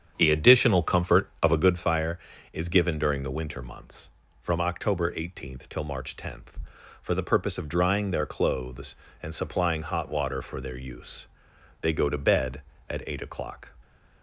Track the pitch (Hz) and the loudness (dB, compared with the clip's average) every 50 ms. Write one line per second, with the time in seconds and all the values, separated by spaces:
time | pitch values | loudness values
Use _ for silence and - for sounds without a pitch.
0 | _ - _ - 85 76 76 78 78 117 127 123 - 120 101 90 85 - - 87 | _ -20 _ 2 4 4 4 6 8 8 8 8 6 4 4 4 4 4 2 2
1 | 87 - 87 92 - - - - - 80 82 80 85 92 87 87 - 82 82 80 | 4 4 4 4 4 0 -2 0 4 4 4 6 4 4 2 2 0 0 0 0
2 | 80 82 85 - - - - - - - - 80 87 87 90 95 80 85 78 76 | 0 -2 -4 -6 -10 -20 -20 -20 -20 -10 -6 -6 -4 2 2 2 4 4 0 0
3 | 76 73 73 69 67 67 67 78 80 73 - 65 62 60 55 52 55 - - - | 0 0 0 0 -2 -4 -4 -4 -4 -4 -6 -8 -8 -8 -12 -14 -14 -14 -14 -14
4 | - - _ _ _ _ _ - _ - 87 85 87 87 87 - - 107 98 85 | -14 -16 _ _ _ _ _ -10 _ -2 0 0 0 -2 -2 0 0 0 2 2
5 | 85 82 - 82 80 - - - - 65 65 65 - - - 80 78 76 71 65 | 0 -2 0 -4 -6 -6 -6 -10 -10 -8 -10 -10 -12 -6 -4 -4 -4 -2 -4 -6
6 | 62 - - - - 73 58 57 - - - - - - - - - - - - | -6 -6 -8 -8 -8 -8 -10 -10 -16 -10 -10 -10 -10 -10 -12 -20 -20 -20 -20 -14
7 | - - 87 90 87 - 117 101 - 104 - - 80 73 82 87 90 90 98 104 | -4 -2 -2 -2 2 2 2 2 2 0 -4 -4 -4 0 0 2 4 4 2 2
8 | 104 98 87 78 73 - - - 92 78 71 65 64 64 64 62 - - - - | 0 0 0 0 -2 -2 0 0 2 2 2 0 -4 -8 -8 -10 -10 -12 -14 -16
9 | - - - - - 78 76 - 82 76 - 95 90 87 82 78 78 - 90 85 | -20 -20 -16 -10 -8 -4 -4 -4 -4 -2 0 0 0 2 0 -2 -4 -4 -4 -4
10 | 80 - 71 73 71 67 65 67 - - - 67 65 65 64 64 65 65 58 62 | -4 -2 -2 -2 0 0 -2 -4 -6 -6 -8 -6 -6 -6 -8 -6 -8 -8 -10 -10
11 | - - - - - - - _ _ - _ - - - - _ - 80 78 78 | -10 -10 -10 -10 -12 -16 -20 _ _ -20 _ -20 -20 -20 -16 _ -2 0 2 2
12 | 76 71 71 71 71 104 101 78 65 65 65 69 - - - - - _ - 69 | 2 0 0 2 4 4 4 4 2 -2 -6 -10 -14 -18 -20 -20 -12 _ -10 -8
13 | 64 - 73 67 - - - - 64 58 - - - - - - - - _ _ | -6 -8 -8 -8 -10 -10 -8 -8 -8 -8 -10 -14 -18 -20 -20 -20 -20 -20 _ _
14 | _ _ _ _ | _ _ _ _